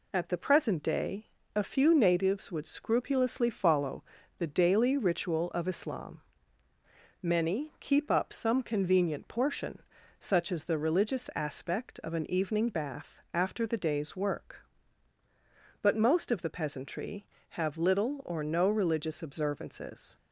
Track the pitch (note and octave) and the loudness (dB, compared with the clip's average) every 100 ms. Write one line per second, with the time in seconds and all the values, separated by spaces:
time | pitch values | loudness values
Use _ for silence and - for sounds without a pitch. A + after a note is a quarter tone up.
0 | _ F#3 E3+ F3 - C#4+ B3 E3 E3 C#3+ | _ -4 -2 -6 4 4 4 0 0 -2
1 | D3+ G3+ - _ _ G#3+ G3 - D4 D#4+ | -2 -6 -12 _ _ -2 -2 2 4 6
2 | G3 F3+ F#3+ G3 - E3 - - - A#3 | 6 4 2 0 -4 -6 -6 -10 0 0
3 | - C4+ B3+ - A#3+ - F3+ D3 C#3 - | 2 0 0 0 -2 4 4 4 0 -6
4 | _ - _ _ D#3+ D#3+ F3 G3+ B3 C#4 | _ -20 _ _ -2 4 4 4 2 2
5 | G#3 F3 - D#3+ E3+ F3 E3+ F3+ - - | 0 0 -2 -2 0 -2 -2 -4 -6 -8
6 | - - _ _ _ _ _ _ _ - | -10 -14 _ _ _ _ _ _ _ -20
7 | - _ E3+ E3+ E3 G#3+ D4+ _ - C#4 | -20 _ 0 2 2 -2 -4 _ 0 0
8 | - E3+ - - A3+ B3+ - A3 F3+ F#3 | 4 0 0 -4 0 0 0 -2 4 4
9 | F3 D3 - A#3 C#4 - - - _ - | 4 -2 -6 -2 -2 -2 -8 -10 _ -20
10 | - _ - F3+ - E3+ - D#3 D#3 E3+ | -20 _ 0 0 0 -6 -2 -2 2 2
11 | G#3+ C4 - - D3+ - - F#3+ - - | 0 -2 -4 -6 -6 -6 -4 -4 -4 -10
12 | E3+ E3 D#3 F#3 F#3+ G#3+ A3+ E3 D3 C#3+ | -4 -4 -2 -2 0 0 0 -2 -6 -8
13 | - - _ E3+ F3+ - A3+ A3+ D#3+ D3 | -12 -20 _ -2 -2 -2 -4 0 0 0
14 | D3 F#3 G3+ - _ - _ _ _ _ | -2 -4 -2 -4 _ -20 _ _ _ _
15 | _ _ _ _ _ _ - _ F3 A3+ | _ _ _ _ _ _ -20 _ 0 4
16 | A3+ E4+ - G#3+ D#3 - D3+ C#3 C#3 - | 4 2 0 -2 -2 -4 -4 -4 -8 -8
17 | D3 F3+ _ _ _ - D#3 D#3 F3 F#3+ | -6 -8 _ _ _ -4 -4 0 2 2
18 | A#3 C#4+ - E3 D3+ E3 F#3+ G#3+ F3+ D#3 | 0 -4 -6 -4 -2 2 2 2 0 0
19 | D#3+ - D3+ D#3 D3+ C#3+ D3+ - - - | -2 -6 -10 -2 -2 -2 -8 -8 -10 -10
20 | - - _ | -14 -14 _